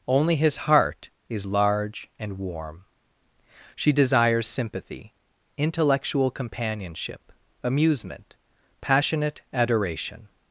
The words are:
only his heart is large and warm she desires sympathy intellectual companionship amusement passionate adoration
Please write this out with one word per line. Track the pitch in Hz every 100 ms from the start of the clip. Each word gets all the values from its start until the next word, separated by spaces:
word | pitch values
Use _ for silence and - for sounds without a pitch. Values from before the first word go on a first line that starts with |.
| -
only | 135 160
his | 156 156 -
heart | - 151 76 - - _ _
is | 110 98
large | 101 104 104 104 110 - _
and | 104 95
warm | 95 82 78 82 92 _ _ _ _ _ _ - -
she | - 147
desires | 143 131 127 117 117 113
sympathy | - 113 95 - 131 110 _ _ _ _ -
intellectual | 151 165 151 143 - 143 131
companionship | - 120 - 113 107 90 85 - - _ - _ _
amusement | 123 139 160 147 95 - - _ _ _ _ _
passionate | - 139 147 151 147 - _
adoration | 135 120 113 95 80 - 82 95 _ _